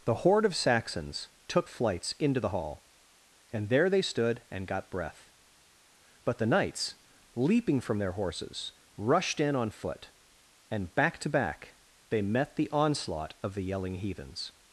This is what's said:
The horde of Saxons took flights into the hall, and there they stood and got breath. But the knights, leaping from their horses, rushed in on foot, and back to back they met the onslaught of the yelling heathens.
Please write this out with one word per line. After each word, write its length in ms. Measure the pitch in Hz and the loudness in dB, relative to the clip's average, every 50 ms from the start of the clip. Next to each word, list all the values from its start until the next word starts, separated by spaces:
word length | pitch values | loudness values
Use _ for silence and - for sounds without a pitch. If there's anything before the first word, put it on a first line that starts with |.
| - | 2
The 100 | - 113 | 0 0
horde 300 | 113 - 175 202 214 214 | 4 6 6 6 8 4
of 100 | 214 160 | 2 0
Saxons 720 | - - 143 120 113 - - - 98 76 71 71 - - - - - - | 2 4 4 4 4 2 0 -8 -6 -8 -6 -8 -10 -12 -12 -18 -20 -12
took 220 | - - 175 - | 0 0 0 0
flights 480 | - - - 123 110 90 87 - - - - | 0 -4 -2 0 0 0 -2 -6 -8 -4 0
into 180 | 160 143 135 127 | 0 2 2 2
the 120 | 107 98 | 0 0
hall, 360 | 95 92 80 76 73 - _ - _ _ _ _ _ _ _ _ _ _ _ _ | -2 -2 -4 -6 -10 -12 _ -20 _ _ _ _ _ _ _ _ _ _ _ _
and 200 | - 107 104 101 | -6 -4 0 2
there 180 | 127 139 170 190 | 2 4 4 4
they 140 | 190 190 | 2 2
stood 400 | 190 - - 120 117 117 113 117 - _ | 0 0 -2 0 0 0 0 -2 -6 _
and 160 | - 95 95 | -8 -8 -6
got 240 | 90 98 95 - - | -4 -4 -6 -6 -6
breath. 400 | - 92 82 73 - - - - _ _ _ _ _ _ _ _ _ _ _ _ _ _ _ _ - - | -6 -4 -4 -6 -8 -14 -20 -20 _ _ _ _ _ _ _ _ _ _ _ _ _ _ _ _ -20 -6
But 140 | _ 131 117 | _ -4 -2
the 80 | - 113 | 0 2
knights, 520 | 110 151 202 135 - - - - - - - - - - - - _ - | 2 4 2 2 0 -2 -6 -8 -8 -8 -14 -20 -20 -20 -20 -20 _ -2
leaping 460 | 117 123 160 220 240 233 - 147 123 | 0 2 4 4 4 4 2 0 0
from 180 | - - 110 104 | 0 0 -2 0
their 140 | 101 92 | 0 -2
horses, 600 | 90 104 101 87 - - - - - - - - - - - _ _ | -2 -2 -4 -4 -4 -6 -10 -10 -10 -10 -12 -12 -14 -18 -20 _ _
rushed 420 | - 101 117 147 185 185 - - - | -4 2 2 2 4 2 0 0 0
in 160 | 151 147 143 | 2 2 2
on 140 | 131 117 107 | 0 0 -2
foot, 400 | - - - 87 71 - - - _ _ - _ _ _ _ _ _ _ _ _ | -4 -6 -6 -6 -6 -8 -12 -20 _ _ -20 _ _ _ _ _ _ _ _ _
and 240 | 113 104 95 85 - | -4 -4 -4 -2 0
back 240 | - 139 165 - - | 2 2 2 0 -4
to 100 | - 156 | -6 0
back 460 | 147 147 117 80 73 - - - - - - _ _ _ _ _ | 0 2 0 0 -4 -6 -14 -20 -20 -20 -20 _ _ _ _ _
they 140 | 117 110 101 | -2 0 0
met 320 | 98 110 123 143 - - | 2 2 0 0 0 -2
the 140 | - 151 - | -4 -2 0
onslaught 640 | 151 147 151 156 147 - - - 85 78 78 78 - - - | 2 2 2 2 2 0 -2 -4 -4 -4 -6 -8 -8 -8 -8
of 100 | 107 98 | -6 -4
the 80 | 101 | -4
yelling 340 | 92 92 95 95 92 92 92 | -4 -2 -2 -2 -2 -4 -6
heathens. 580 | 90 101 101 90 - 71 67 90 - - - - _ _ _ | -4 -4 -6 -6 -6 -10 -12 -10 -10 -10 -12 -12 _ _ _